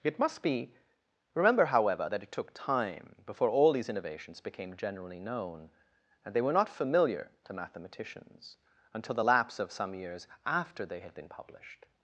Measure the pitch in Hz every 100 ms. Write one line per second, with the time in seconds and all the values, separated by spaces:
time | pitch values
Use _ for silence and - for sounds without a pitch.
0 | 151 147 311 - 170 127 - _ _ _
1 | _ _ _ 156 196 240 156 127 107 87
2 | 78 101 101 - - - - 131 104 78
3 | - - - 101 120 123 156 135 113 104
4 | 85 78 - 85 104 - 92 92 107 98
5 | 90 87 101 123 92 82 80 _ _ _
6 | _ _ - 110 127 175 208 - 135 165
7 | 156 87 - _ - 92 87 - 87 -
8 | 110 - - - - - _ _ _ 110
9 | - 117 113 123 117 - 95 - 98 95
10 | 90 90 - - - 165 165 - 87 87
11 | 92 80 78 - - - - - - _